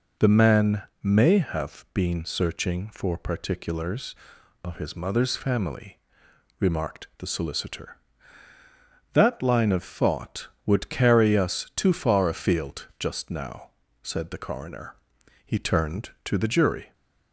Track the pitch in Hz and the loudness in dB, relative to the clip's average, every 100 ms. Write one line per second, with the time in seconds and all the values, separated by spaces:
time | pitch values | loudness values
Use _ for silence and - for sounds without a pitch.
0 | _ _ 104 107 113 107 107 104 - _ | _ _ 4 6 6 6 4 -2 -6 _
1 | 98 104 135 202 151 80 69 - - - | 2 4 6 4 2 -4 -6 -10 -6 -2
2 | 87 85 80 - 85 - 92 90 107 - | 0 -2 -6 -2 -2 -2 -4 -4 -8 -6
3 | 98 85 - 85 - 92 - 82 85 101 | -4 -4 -4 -6 -4 -6 -4 -4 -4 -6
4 | - - - - _ _ 87 - 78 85 | -10 -16 -20 -20 _ _ -12 -8 -10 -6
5 | 90 107 127 - 135 123 87 - 101 _ | -4 -2 -2 -4 -4 -2 -4 -6 -14 _
6 | _ _ _ _ _ _ 95 82 78 - | _ _ _ _ _ _ 0 0 -4 -8
7 | - _ 90 - 82 - - - - - | -20 _ -10 -6 -4 -6 -8 -14 -16 -20
8 | _ _ _ - - - - _ _ _ | _ _ _ -20 -20 -20 -20 _ _ _
9 | _ 143 190 - 127 120 110 92 - - | _ 4 4 4 2 4 4 2 -2 0
10 | 113 73 - - - _ - 101 - - | 0 0 -8 -14 -16 _ 0 0 0 2
11 | 123 117 110 104 92 - - - 190 170 | 4 6 6 4 0 -4 -8 0 0 2
12 | 131 101 90 80 - 82 71 - - _ | 2 2 2 0 0 0 -2 -12 -18 _
13 | 82 - - 82 65 - - _ _ _ | -6 -6 -8 -8 -8 -12 -18 _ _ _
14 | - - 85 92 - 67 78 62 78 _ | -8 -8 -6 -10 -10 -10 -10 -12 -16 _
15 | _ _ _ _ _ 110 - 85 78 87 | _ _ _ _ _ -6 0 0 0 -6
16 | - _ - 98 110 160 131 60 - _ | -10 _ -6 -2 0 2 2 0 -12 _
17 | _ _ _ | _ _ _